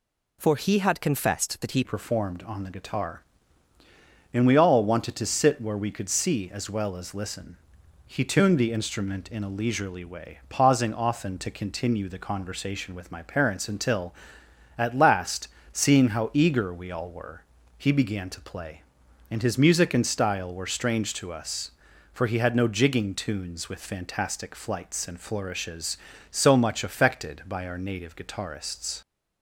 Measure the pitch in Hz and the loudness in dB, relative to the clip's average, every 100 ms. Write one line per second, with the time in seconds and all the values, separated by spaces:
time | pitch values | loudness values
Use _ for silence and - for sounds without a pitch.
0 | _ _ _ _ 160 143 - 202 196 160 | _ _ _ _ 2 2 2 2 2 0
1 | 156 143 - 87 - - - 131 123 101 | 0 0 0 0 -4 -6 -2 -2 -2 -6
2 | - 113 98 87 87 101 95 92 - 107 | -2 -2 -2 -8 -10 -8 -8 -10 -6 -4
3 | 87 82 _ _ _ _ _ _ _ _ | -4 -8 _ _ _ _ _ _ _ _
4 | _ _ _ 120 123 139 175 127 104 113 | _ _ _ 4 6 8 8 6 6 2
5 | - - 107 - 151 - 110 104 104 - | 0 -6 -4 4 4 4 -4 -2 -4 -4
6 | 98 - 185 131 90 104 101 107 104 90 | -4 -2 0 -2 -4 -10 -6 -4 -4 -6
7 | 87 98 104 - 87 87 _ - _ _ | -10 -8 -8 -8 -14 -20 _ -20 _ _
8 | - - 131 156 196 165 113 113 - - | -10 -4 0 4 6 4 2 0 -4 -4
9 | 98 98 87 113 101 98 113 101 98 90 | -4 -6 -8 -8 -6 -4 -4 -4 -6 -8
10 | 87 87 78 78 - - 131 123 117 113 | -12 -14 -14 -18 -10 6 6 6 0 0
11 | 117 117 98 92 107 - 101 - 123 113 | -2 -2 -6 -6 -8 -6 -8 -2 0 0
12 | 98 92 - 101 90 92 98 98 - 90 | -4 -8 -6 -6 -4 -8 -8 -8 -10 -12
13 | 85 85 82 139 131 95 - 104 - 107 | -12 -14 -4 0 0 0 -6 -4 0 0
14 | 87 - - - - _ - - 120 123 | -2 -10 -20 -20 -20 _ -18 -4 -2 6
15 | 151 98 92 - - - - - - 139 | 6 6 0 -8 -10 -20 -14 0 6 6
16 | 127 113 110 147 170 131 95 87 90 85 | 6 2 0 2 4 2 -2 -6 -8 -8
17 | 87 85 - 87 _ _ _ _ 139 143 | -8 -12 -14 -16 _ _ _ _ 0 2
18 | 107 104 92 - - 90 80 - _ _ | 0 -2 -6 -12 -12 -12 -12 -16 _ _
19 | _ _ _ 113 123 107 151 170 170 123 | _ _ _ 0 0 6 6 6 4 4
20 | 113 - 113 98 92 90 90 - 123 113 | 0 2 0 0 -6 -8 -6 -2 0 0
21 | 101 - 90 80 - - - _ _ - | -2 -6 -10 -10 -8 -8 -10 _ _ -20
22 | _ - 120 117 120 117 117 101 139 131 | _ -2 0 2 4 4 2 4 4 4
23 | 101 95 - 101 90 85 - 92 - 95 | 0 -4 -4 -4 -6 -10 -10 -10 -8 -8
24 | 87 - 95 - 98 - - 92 - - | -6 -4 -4 -6 -10 -12 -6 -6 -6 -8
25 | - 85 - 107 95 90 - 82 80 - | -8 -10 -6 -6 -6 -8 -8 -8 -8 -8
26 | - - - - 147 135 113 - - - | -12 -20 -10 4 6 8 4 0 -8 2
27 | 131 - 80 73 92 95 90 90 95 92 | 2 2 -12 -12 -10 -8 -6 -6 -6 -6
28 | 85 - - - 90 73 - - - - | -10 -14 -12 -8 -8 -8 -10 -10 -10 -10
29 | _ _ _ _ | _ _ _ _